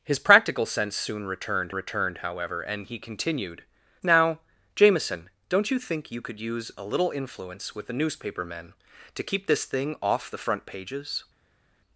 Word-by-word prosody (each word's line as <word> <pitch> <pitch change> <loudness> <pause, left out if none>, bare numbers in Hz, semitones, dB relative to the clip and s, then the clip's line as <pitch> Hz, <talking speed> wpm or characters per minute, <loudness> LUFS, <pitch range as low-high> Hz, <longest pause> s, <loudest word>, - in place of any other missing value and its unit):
His 145 -3 0
practical 205 - +8
sense 105 -2 -2
soon 105 -1 -3
returned 95 0 -3
returned, - - -3
however, - - -5
and 105 -2 -6
he 120 -1 -8
continued, 110 - -4 0.4
"Now, 165 -2 +6 0.4
Jameson, 160 - +5 0.2
don't 205 +5 +2
you 260 - +2
think 165 -11 -6
you 120 0 -7
could 110 -2 -10
use 115 0 -5
a 100 - -10
little 180 - +1
influence 100 -9 -8
with 105 - -10
the - - -5
newspaper 145 - -3
men 85 -1 -12 0.4
to - - -4
keep 195 0 -3
this 150 - +3
thing 140 +3 -3
off 100 - 0
the - - -8
front - - -2
pages? 135 +10 -7
120 Hz, 165 wpm, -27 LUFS, 100-165 Hz, 0.4 s, practical